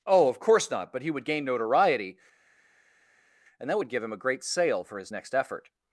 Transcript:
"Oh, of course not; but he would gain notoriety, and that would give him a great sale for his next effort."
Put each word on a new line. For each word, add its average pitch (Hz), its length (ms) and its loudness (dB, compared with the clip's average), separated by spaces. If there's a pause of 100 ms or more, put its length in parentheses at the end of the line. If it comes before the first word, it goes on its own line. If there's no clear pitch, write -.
"Oh, 180 240 6
of 120 100 -4
course 220 320 4
not; 98 200 -4
but 127 120 -8
he 160 80 -4
would 135 140 -6
gain 151 200 -2
notoriety, 123 720 2 (1400)
and 127 120 -8
that 208 80 0
would 165 100 -4
give 113 160 -4
him 110 80 -8
a 101 80 -10
great 131 240 -4
sale 127 400 -2
for 104 140 -12
his 95 160 -12
next 101 200 -12
effort." 127 380 -4 (240)